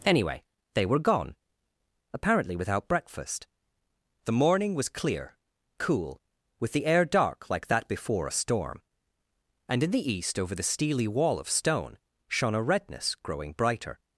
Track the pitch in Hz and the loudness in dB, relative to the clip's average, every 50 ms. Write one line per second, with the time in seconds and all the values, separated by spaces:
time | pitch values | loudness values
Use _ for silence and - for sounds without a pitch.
0 | - 202 180 139 95 78 67 67 _ _ _ _ _ _ _ 113 95 92 127 151 | 6 6 4 6 4 2 -2 -6 _ _ _ _ _ _ _ 0 2 4 2 2
1 | 156 226 208 120 73 65 - _ _ _ _ _ _ _ _ _ _ _ _ _ | 4 4 2 2 0 -4 -10 _ _ _ _ _ _ _ _ _ _ _ _ _
2 | _ _ - - - 190 233 202 104 90 90 85 90 101 98 101 - _ 175 170 | _ _ -12 -4 0 2 2 2 2 -2 -4 -4 0 0 0 -2 0 _ 0 0
3 | - - - - 67 - - - - _ _ _ _ _ _ _ _ _ _ _ | 0 -4 -12 -10 -8 -8 -10 -10 -10 _ _ _ _ _ _ _ _ _ _ _
4 | _ _ _ _ _ - 113 120 143 165 180 190 208 208 190 147 127 - - - | _ _ _ _ _ 0 2 4 4 4 4 2 0 -2 -2 -2 -4 -4 -4 -4
5 | - 156 98 71 - - _ _ _ _ _ _ _ _ _ _ - - 160 101 | -2 -2 -2 -2 -6 -10 _ _ _ _ _ _ _ _ _ _ 0 0 0 0
6 | 82 67 64 - _ _ _ _ _ _ _ _ 120 113 - 147 - 156 165 175 | 0 -4 -8 -14 _ _ _ _ _ _ _ _ -6 -2 -2 -2 2 4 4 4
7 | 175 151 - 196 143 85 65 _ - - 92 85 - - 117 113 - - 104 - | 4 4 4 4 4 2 0 _ -4 -4 -4 -4 0 0 0 0 0 -2 -6 -6
8 | - - 113 92 76 65 - - - - 123 104 80 65 - - _ _ _ _ | -2 -2 -2 0 0 -2 -2 -4 0 0 0 0 0 -6 -8 -12 _ _ _ _
9 | _ _ _ _ _ _ _ _ _ _ _ _ _ - 127 123 147 170 214 269 | _ _ _ _ _ _ _ _ _ _ _ _ _ -2 0 0 0 2 0 0
10 | - 135 104 90 85 - - 101 92 87 98 87 95 - - - 151 151 147 127 | 0 -2 -2 -2 -4 -4 -2 -2 -2 -2 -2 -4 -2 -4 -2 0 0 0 2 0
11 | 113 107 104 131 160 160 117 76 69 - - - - 165 160 113 76 58 - _ | 0 0 0 0 0 2 0 -2 -4 -2 -2 0 2 2 0 0 -2 -6 -12 _
12 | _ _ _ _ _ _ - - 135 113 107 110 110 135 185 208 - - 73 - | _ _ _ _ _ _ -2 0 0 2 0 0 2 0 0 0 -2 -8 -12 -6
13 | - - - _ - - 80 71 76 76 73 - 113 120 120 - - - - _ | -6 -6 -6 _ -6 -8 -6 -6 -6 -8 -2 0 0 0 0 -2 -8 -12 -12 _
14 | _ _ _ | _ _ _